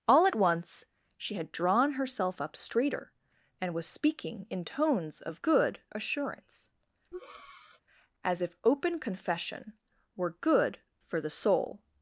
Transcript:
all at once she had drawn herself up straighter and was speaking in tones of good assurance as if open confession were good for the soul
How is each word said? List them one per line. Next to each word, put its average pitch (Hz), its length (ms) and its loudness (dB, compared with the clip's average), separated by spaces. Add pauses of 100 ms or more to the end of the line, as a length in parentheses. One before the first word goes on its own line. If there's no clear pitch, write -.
all 302 180 8
at 370 100 2
once 170 500 2 (320)
she - 180 -8
had 160 160 -6
drawn 214 420 2
herself 254 480 -2
up 147 140 -6
straighter - 580 -2 (460)
and 180 160 -4
was 165 100 -2
speaking 214 640 -2
in 180 160 -4
tones 226 560 0
of - 220 -10
good 185 380 2 (120)
assurance - 800 -8 (1500)
as 180 160 0
if 175 240 -6
open 302 340 2
confession - 760 -6 (400)
were 175 260 -4
good 208 380 2 (200)
for - 220 -4
the 151 100 -6
soul - 520 0 (200)